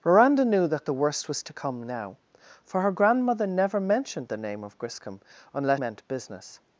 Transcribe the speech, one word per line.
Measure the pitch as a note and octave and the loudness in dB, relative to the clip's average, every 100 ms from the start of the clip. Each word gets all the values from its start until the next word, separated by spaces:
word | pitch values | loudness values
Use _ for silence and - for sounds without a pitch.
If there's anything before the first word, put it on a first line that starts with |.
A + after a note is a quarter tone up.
Miranda | E3 F#3+ B3+ C#4 | 6 6 6 4
knew | B3 G3+ E3+ | 4 2 2
that | D3 | 0
the | - | -2
worst | C3 D3 C#3+ - | 0 0 0 -6
was | C#3+ | -8
to | - | -8
come | - C#3+ B2 | -8 -6 -6
now, | A#2 B2 G2+ - _ _ - - | -6 -6 -8 -12 _ _ -20 -20
for | _ F#3+ | _ -2
her | G3+ | 0
grandmother | F#3 G3+ B3+ B3 A3+ G3+ | 2 2 4 0 0 0
never | F#3 F#3+ G#3 | 0 0 0
mentioned | F#3+ A3 C4+ E3 B2 | 0 0 0 -10 -8
the | A2 | -8
name | G#2+ G#2 | -6 -8
of | G#2 _ | -10 _
Griscom | A#2 - - F#2+ _ - - | -10 -10 -14 -14 _ -20 -10
unless | C#3 C#3 | -4 0
meant | C#3 B2 G#2+ _ | 0 -2 -8 _
business. | C3 - F#2+ - - _ | -10 -8 -16 -16 -20 _